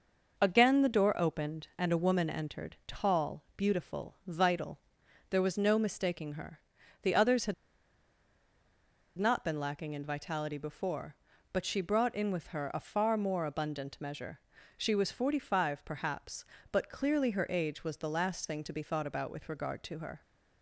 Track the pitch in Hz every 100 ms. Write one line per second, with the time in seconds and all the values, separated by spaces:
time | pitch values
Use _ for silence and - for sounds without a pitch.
0 | _ _ _ _ 196 185 254 277 269 220
1 | 202 - 165 - 147 160 - - 175 170
2 | 180 185 160 - 151 - 160 - - -
3 | 202 175 147 147 _ - 202 185 - 147
4 | - _ - 165 180 175 147 147 _ _
5 | _ - _ 190 185 190 202 220 214 -
6 | 180 175 151 147 - - _ _ - _
7 | - - 220 254 - 185 _ _ _ _
8 | _ _ _ _ _ _ _ _ _ _
9 | _ 170 214 247 170 151 143 143 151 147
10 | 147 147 - 156 151 147 151 - 190 151
11 | 143 - _ _ _ - - 208 170 214
12 | 240 - 208 180 - 160 143 151 - 208
13 | 220 220 196 185 156 143 151 143 139 -
14 | 147 147 - - _ - - _ - 202
15 | 196 - 262 294 - 190 160 143 - 147
16 | 156 143 - - - - - - - -
17 | 277 302 262 196 - 180 156 147 160 147
18 | 156 160 185 175 - 151 151 156 147 156
19 | 147 139 135 - - 147 135 139 - 160
20 | 160 151 _ _ _ _